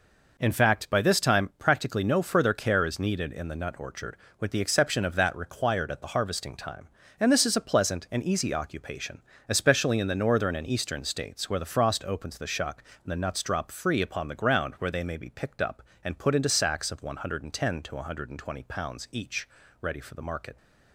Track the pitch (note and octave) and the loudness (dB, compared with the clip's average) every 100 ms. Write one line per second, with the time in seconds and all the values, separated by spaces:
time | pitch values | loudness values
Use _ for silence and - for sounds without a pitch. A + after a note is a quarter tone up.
0 | _ _ _ _ A#2 - A#2 G#2+ - G2+ | _ _ _ _ 2 6 6 6 2 4
1 | C3+ F#3+ C#3 G#2 G2 _ - - - G#2+ | 4 4 4 4 2 _ 2 2 0 0
2 | G2 E3+ F3+ F3+ A#2+ - A2+ G2 E2 - | 2 2 4 4 4 2 2 4 2 0
3 | G2+ G2 D#2+ - E2+ D#2+ F2 - C#2 - | -2 0 -4 -4 -6 -4 -6 -6 -12 -10
4 | A#1 - - _ G#2+ G#2+ G2 - D3 - | -12 -12 -20 _ -4 -2 2 4 4 2
5 | F#2+ F2 F#2 - F2 - B2 G#2 D2+ C#2+ | 0 2 2 0 -12 -2 0 0 -2 -6
6 | - B2+ G2+ F2 D#2 - - - - _ | -4 -4 -2 -6 -8 -10 -12 -12 -18 _
7 | - _ A3+ C4+ A#3+ G#3+ - A#2+ F#2+ F2+ | -20 _ 4 4 4 0 2 4 4 -2
8 | - A#2+ E3 F#3+ G2+ D2+ D2+ D2+ - C2+ | -2 -2 0 0 0 -2 -4 -10 -12 -10
9 | - - _ - - G#2+ - C3+ C#3 A2+ | -10 -12 _ -20 -2 4 4 4 4 2
10 | G2 F#2 A2 A#2 G2 D#2+ D#2 B2 - D2+ | 2 2 4 4 2 -2 -2 -2 -2 -6
11 | C#2 - A1 - - F#2+ E2 - A2+ - | -6 -6 -8 -10 -4 -4 0 2 2 2
12 | F#2+ F#2+ E2+ - D2 - D#2+ - - - | -4 -6 -6 -10 -6 -4 -4 -6 -20 -14
13 | - F2 F#2+ - - E2+ - - F#3 C#3 | -6 -2 -2 -2 -2 -2 -2 -4 0 2
14 | F2+ - D2+ C#2+ A#2 B2 C#2 - F#2 E2+ | 0 -2 -6 -2 2 2 0 -4 -4 -2
15 | F2 D#2+ B1 - C#3 - - - - _ | -4 -6 -10 -10 -10 -4 -4 -4 -20 _
16 | F2+ F2 C#3 C#3 C3+ - E2+ D2+ - F2 | -8 -2 0 2 2 2 0 -2 -6 -8
17 | D2 C#2 F2+ E2 D#2 - C3 E2 - D2 | -10 -8 -6 -6 -8 -4 -2 -2 -6 -10
18 | D#2+ D#2+ C2+ C#2+ - C#2+ - - D2+ B1 | -8 -8 -8 -10 -10 -10 -10 -8 -8 -10
19 | - A#2+ F#2+ - - - - _ F2 C#2+ | -10 -10 -6 -8 -10 -20 -20 _ -6 -6
20 | - - E2 D#2+ - - _ _ _ | -10 -10 -8 -8 -10 -18 _ _ _